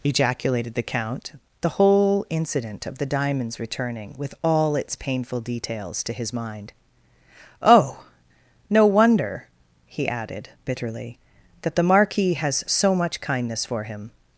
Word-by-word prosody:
ejaculated 125 -4 0
the 120 - -1
count, 120 +5 -5 0.3
the 170 -2 -2
whole 200 0 +5
incident 145 -10 -4
of 135 - -9
the 145 - -3
diamonds 140 -4 -2
returning 115 -2 -6
with 140 -1 -7
all 155 -2 +2
its - - -3
painful 125 -2 -5
details 115 -6 -6
to 115 - -5
his 120 -1 -6
mind. 110 -3 -8 0.9
"Oh! - - +6 0.6
no 215 0 +6
wonder," 220 +1 +3 0.4
he - - -5
added, - - -6 0.2
bitterly, 120 -1 -7 0.4
"that 165 - -4
the 175 - +3
marquis 190 0 +4
has 145 -3 -1
so 195 -1 +3
much 175 -2 -2
kindness 120 -5 -2
for 115 -1 -4
him! 110 +1 -12
130 Hz, 140 wpm, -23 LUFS, 115-165 Hz, 0.9 s, Oh